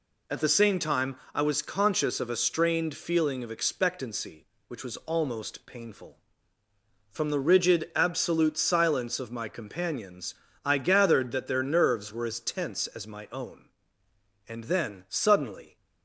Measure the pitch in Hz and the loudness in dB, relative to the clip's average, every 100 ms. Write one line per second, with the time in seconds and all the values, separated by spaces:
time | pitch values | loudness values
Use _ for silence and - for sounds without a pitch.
0 | _ _ _ 139 151 - 208 185 156 135 | _ _ _ -2 2 4 4 2 0 0
1 | 131 123 - 143 151 143 - 185 208 185 | -2 -6 -8 -2 0 -2 -4 0 2 2
2 | 131 - 117 117 - - 170 165 160 135 | 0 -2 -4 -2 -2 0 2 2 -2 -6
3 | - 170 151 131 117 113 - - 185 - | -2 2 2 -2 -6 -4 -4 0 -2 0
4 | 123 - 101 78 _ _ _ 120 123 107 | -8 -6 -10 -14 _ _ _ -10 -8 -8
5 | - 165 147 113 107 - - 120 117 101 | -2 0 0 -2 -6 -12 -16 -12 -12 -12
6 | 85 - _ _ _ _ _ _ _ _ | -18 -18 _ _ _ _ _ _ _ _
7 | _ - 151 147 135 185 170 170 - 156 | _ -4 0 2 6 6 6 4 2 0
8 | 175 170 - 165 156 151 - 175 170 139 | 0 0 0 4 2 2 0 4 4 2
9 | 120 - 120 120 110 - 104 156 175 143 | -2 -6 -6 -6 -6 -8 -8 -4 -4 -4
10 | 95 90 - - _ _ 143 143 127 196 | -8 -10 -12 -12 _ _ 0 0 4 4
11 | 190 143 127 131 120 131 135 165 151 117 | 6 4 4 -4 -2 -2 2 4 4 2
12 | 101 110 117 107 - - 156 101 - 117 | -4 -4 -4 -4 -6 -4 -6 -4 -8 -8
13 | 110 104 107 131 113 85 _ _ _ _ | -12 -12 -10 -8 -8 -12 _ _ _ _
14 | _ _ _ _ - 113 113 180 127 95 | _ _ _ _ -12 -10 -2 -2 -2 -8
15 | - - 214 202 123 92 78 _ _ _ | -8 -2 4 4 2 -8 -16 _ _ _